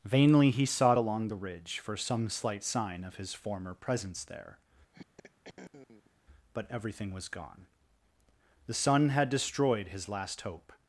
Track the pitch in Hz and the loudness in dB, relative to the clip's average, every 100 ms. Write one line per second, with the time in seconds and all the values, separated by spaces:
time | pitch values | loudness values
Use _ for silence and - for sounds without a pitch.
0 | 101 131 147 147 139 123 135 - 127 120 | 4 6 8 10 8 4 0 4 6 6
1 | 113 110 110 104 95 87 85 - - 104 | 2 -2 -4 -6 -8 -10 -10 -10 -8 -8
2 | - 120 113 - 117 101 - 123 104 90 | -2 -2 -2 -2 -4 -4 -4 -4 -4 -6
3 | 92 - 95 - 104 98 90 90 - 123 | -10 -10 -10 -10 -8 -6 -8 -8 -4 -4
4 | 98 87 - - - - _ _ _ - | -4 -12 -12 -14 -16 -20 _ _ _ -20
5 | - - - _ - - - 143 131 107 | -20 -20 -20 _ -20 -18 -18 -18 -20 -20
6 | _ _ _ - _ 113 101 120 107 - | _ _ _ -20 _ -10 -8 -8 -8 -8
7 | 101 95 92 - 76 - 95 _ _ _ | -8 -8 -10 -12 -14 -16 -20 _ _ _
8 | _ _ _ _ _ _ - 117 147 143 | _ _ _ _ _ _ -8 -2 2 4
9 | 147 139 139 135 - - 139 110 92 98 | 4 2 2 0 -2 0 2 2 -2 -10
10 | 92 101 95 - 104 82 - - | -8 -8 -8 -8 -10 -12 -18 -20